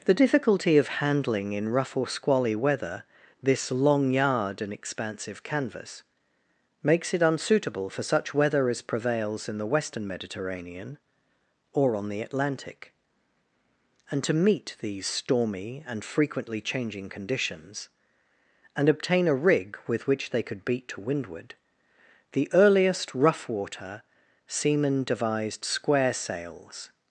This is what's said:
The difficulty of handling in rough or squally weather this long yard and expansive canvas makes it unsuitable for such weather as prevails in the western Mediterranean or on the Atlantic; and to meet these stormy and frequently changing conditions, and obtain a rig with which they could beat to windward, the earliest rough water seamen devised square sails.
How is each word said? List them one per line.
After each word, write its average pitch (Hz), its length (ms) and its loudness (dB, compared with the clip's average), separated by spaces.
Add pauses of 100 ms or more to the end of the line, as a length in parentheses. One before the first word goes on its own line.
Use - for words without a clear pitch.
The 190 100 6
difficulty 190 600 6
of - 220 4
handling 127 540 0
in 104 160 -2
rough 131 260 0
or 131 120 -2
squally 127 480 0
weather 110 480 -2 (400)
this 131 260 2
long 139 420 4
yard 127 480 0
and 104 140 -6
expansive 107 680 -10
canvas - 580 -6 (800)
makes 165 320 2
it 180 80 0
unsuitable 160 720 2
for - 100 -8
such - 320 -2
weather 143 340 2
as 120 140 -2
prevails 110 680 -2
in 107 120 -6
the 107 80 -4
western 120 400 -2
Mediterranean 92 920 -8 (760)
or 135 240 2
on 101 140 -4
the 104 140 -6
Atlantic; - 680 -6 (1160)
and 143 140 -2
to 160 100 0
meet 170 480 2
these 101 240 -8
stormy 117 800 -2
and - 180 -8
frequently 117 580 -2
changing 107 460 -6
conditions, 98 800 -8 (880)
and 147 140 4
obtain 175 380 2
a 147 80 4
rig 127 500 2
with 117 220 -2
which 139 240 0
they 117 100 0
could 101 240 -10
beat 123 220 -2
to - 140 -12
windward, 117 520 -8 (760)
the 135 220 0
earliest 190 600 6
rough 143 340 4
water 101 540 -6 (460)
seamen 147 560 0
devised 110 600 -2
square 135 500 2
sails. - 760 -10 (220)